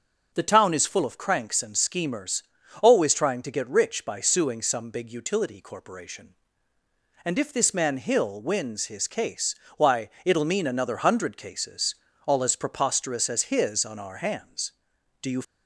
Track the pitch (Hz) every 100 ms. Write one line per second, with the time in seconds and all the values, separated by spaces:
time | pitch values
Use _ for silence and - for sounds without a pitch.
0 | _ _ _ - 165 214 202 151 - 202
1 | 127 - - 170 107 - 113 107 - 180
2 | 156 113 92 - _ _ - - 220 226
3 | 151 - 147 123 131 135 120 165 - -
4 | - 104 - 180 147 113 - 123 113 120
5 | 117 117 - 208 196 98 - 98 - 92
6 | 87 - - _ _ _ _ _ _ _
7 | _ _ 175 180 285 254 - 185 156 135
8 | 175 254 113 101 117 202 131 214 - 104
9 | - - 185 87 - - - - 147 120
10 | 107 - 180 175 151 196 151 123 123 110
11 | 170 226 151 101 98 - - 95 - -
12 | _ _ - 139 127 - - - 135 -
13 | 131 120 - 117 - 269 127 107 110 107
14 | 98 90 185 160 - - - _ _ _
15 | _ _ 135 127 - _